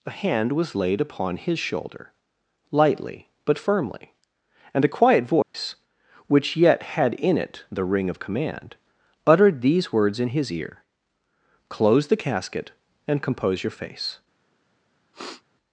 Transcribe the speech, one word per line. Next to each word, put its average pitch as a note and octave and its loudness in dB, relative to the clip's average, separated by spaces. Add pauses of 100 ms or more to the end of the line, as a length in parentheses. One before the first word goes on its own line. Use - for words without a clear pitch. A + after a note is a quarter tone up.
A C#3 -8
hand B2 0
was D#3+ -2
laid G2 0
upon F#2 -4
his E3+ -4
shoulder, - -8 (600)
lightly - 0 (140)
but D3 0
firmly, F3+ -4 (600)
and C#3 4
a D3 0
quiet G#3+ 4
voice, - -2 (520)
which C#3+ 2
yet D#3+ 4
had B2+ -2
in F3 0
it - -4
the F#2+ -2
ring F#2+ 0
of F2 -4
command, - -6 (500)
uttered E3+ 6
these E3 0
words G#2 0
in B2 -2
his B2+ -4
ear, - -10 (840)
"Close A#2 4
the G#3+ 2
casket, F#2+ -6 (380)
and C#3+ -2
compose G2+ -2
your G#2+ -4
face." - -12 (1500)